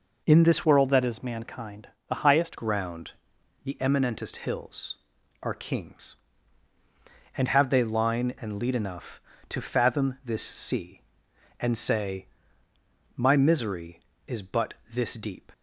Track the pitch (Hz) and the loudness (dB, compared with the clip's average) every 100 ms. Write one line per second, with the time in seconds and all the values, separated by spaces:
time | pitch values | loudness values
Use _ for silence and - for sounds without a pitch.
0 | _ _ - 160 165 160 156 143 135 135 | _ _ 6 6 8 4 4 4 6 2
1 | 123 110 127 117 113 - 110 101 - _ | 2 -4 -6 -8 -10 -10 -12 -12 -18 _
2 | _ - 147 147 175 - 110 104 92 82 | _ 0 4 4 0 -4 -2 -2 -2 -8
3 | 82 _ _ _ _ _ 135 - 131 139 | -12 _ _ _ _ _ -10 -2 0 2
4 | 127 110 - - - 101 - - - - | 0 -2 -8 -6 -6 -6 -6 -10 -10 -12
5 | _ _ _ _ 117 - - 123 82 - | _ _ _ _ -8 -6 -4 -6 -6 -14
6 | - - _ _ _ _ _ _ _ _ | -14 -14 _ _ _ _ _ _ _ _
7 | - - _ - 127 139 135 131 113 110 | -20 -20 _ -4 2 2 4 2 2 2
8 | 113 117 123 123 110 101 120 127 101 87 | 0 0 -2 -4 -6 -4 -2 -2 -4 -8
9 | - - _ - - 135 - 131 123 143 | -14 -20 _ -20 -10 -8 -2 2 2 2
10 | 135 127 123 110 - - - 120 87 90 | -2 -4 -6 -2 0 0 -2 -2 -6 -18
11 | _ _ _ _ _ _ 123 117 - 110 | _ _ _ _ _ _ -2 0 0 0
12 | 101 95 - _ _ _ _ _ _ _ | 0 -6 -10 _ _ _ _ _ _ _
13 | _ - 123 143 139 160 110 90 85 - | _ 0 2 6 4 4 0 -4 -8 -16
14 | _ _ - 117 95 113 110 - _ 113 | _ _ -8 -8 -2 -2 -2 -8 _ -4
15 | 120 113 104 90 - _ | -4 -4 -8 -10 -16 _